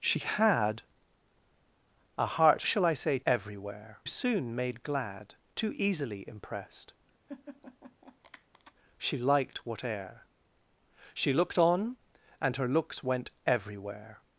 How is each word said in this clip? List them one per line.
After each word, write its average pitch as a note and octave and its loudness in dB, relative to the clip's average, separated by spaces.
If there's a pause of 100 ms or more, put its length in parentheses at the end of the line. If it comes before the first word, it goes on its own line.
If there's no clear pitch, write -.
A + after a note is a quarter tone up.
She - -2
had A#2 2 (1400)
A B2+ 2
heart - 6
shall G3 2
I E3 4
say C#3 0
everywhere G#2 -4
soon E3 -2
made B2+ -4
glad, A#2 -6 (220)
Too G#3+ -2
easily D3 -2
impressed; - -10 (2000)
she - -4
liked C3+ 2
whate'er A2 -6 (880)
She - 0
looked D#3 2
on, F#3 4 (460)
and C3 0
her C3 0
looks D3+ 0
went B2+ -2 (160)
everywhere. G#2 -4 (200)